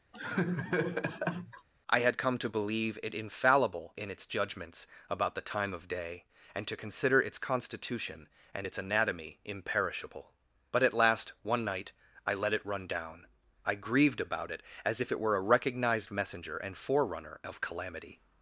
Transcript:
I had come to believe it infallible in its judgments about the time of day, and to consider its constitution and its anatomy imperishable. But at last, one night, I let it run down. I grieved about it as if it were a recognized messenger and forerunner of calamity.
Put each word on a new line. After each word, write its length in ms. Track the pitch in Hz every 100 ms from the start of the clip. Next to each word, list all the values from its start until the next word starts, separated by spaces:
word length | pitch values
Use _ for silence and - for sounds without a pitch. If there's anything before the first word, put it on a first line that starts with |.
| _ - - - 175 175 - 180 180 180 - - - 170 - - _ _ -
I 120 | 123
had 180 | 120 120
come 220 | 131 123
to 100 | 117
believe 480 | 107 104 110 110 104
it 100 | 110
infallible 800 | - 110 - 127 139 117 90 82
in 140 | - 104
its 160 | 92
judgments 640 | - 107 101 - 82 - - - -
about 280 | 87 92
the 60 | -
time 300 | - 104 101
of 160 | 87 87
day, 380 | 90 85 87 _ _ -
and 120 | - 107
to 100 | 110
consider 440 | 110 - 135 135
its 160 | - -
constitution 920 | - 127 - 107 - 120 - 82 73 _ -
and 120 | -
its 140 | 98 -
anatomy 640 | 95 107 107 87 80 -
imperishable. 880 | - 101 - 107 90 - - 73 - _ _ _ _
But 100 | 123
at 120 | 127
last, 380 | 110 113 113 - -
one 220 | 104 120
night, 280 | 110 92 104 _ - - -
I 80 |
let 200 | 101 104
it 120 | 104 101
run 200 | 98 92
down. 420 | 87 82 82 - _ _ _
I 120 | - 104
grieved 440 | 101 127 147 117
about 300 | 90 82 85
it 140 | 80 - -
as 160 | 104 117
if 120 | 120
it 80 | -
were 160 | 110 101
a 60 |
recognized 680 | 95 120 139 123 120 110 101
messenger 480 | 101 98 92 80 80
and 180 | 98 92
forerunner 640 | - 139 120 82 76 76
of 160 | 95 92
calamity. 640 | - 85 90 82 76 - _ _